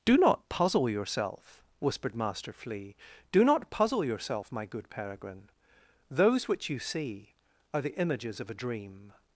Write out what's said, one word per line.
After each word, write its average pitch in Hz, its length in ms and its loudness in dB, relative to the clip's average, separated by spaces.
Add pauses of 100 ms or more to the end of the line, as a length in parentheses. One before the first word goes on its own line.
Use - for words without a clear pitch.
"Do 240 140 6
not - 320 4
puzzle 170 400 2
yourself," 104 720 -4 (180)
whispered 131 360 -2
Master 110 360 -4
Flea, 101 440 -10 (360)
"do 190 120 8
not 277 260 4
puzzle 220 340 2
yourself, 110 480 -4
my 110 140 -4
good 104 240 -10
Peregrine; 98 600 -10 (600)
those 208 380 2
which - 220 -2
you 139 100 -4
see, 120 540 -8 (400)
are 147 80 -2
the 147 180 -6
images 120 400 -4
of 117 100 -8
a 113 60 -8
dream. 101 580 -8 (220)